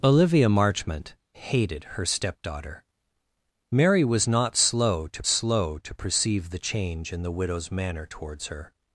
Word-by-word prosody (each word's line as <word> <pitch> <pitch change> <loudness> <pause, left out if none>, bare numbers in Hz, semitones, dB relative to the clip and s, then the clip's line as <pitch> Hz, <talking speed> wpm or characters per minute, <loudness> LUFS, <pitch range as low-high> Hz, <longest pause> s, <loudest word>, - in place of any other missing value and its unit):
Olivia 145 -1 +6
Marchmont 100 -6 0 0.2
hated 105 - -3
her - - -8
stepdaughter. 75 +1 -4 0.9
Mary 170 +8 +5
was 115 -5 +2
not 115 0 +1
slow 115 -9 +3
to - - -13
slow 110 -9 +1
to 80 - -14
perceive 100 0 -1
the 90 +1 -9
change 85 -5 -5
in 90 0 -7
the 90 - -5
widow's 85 -1 -5
manner 90 -4 -6
towards 75 -1 -11
her. - - -13
95 Hz, 140 wpm, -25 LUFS, 85-115 Hz, 0.9 s, Olivia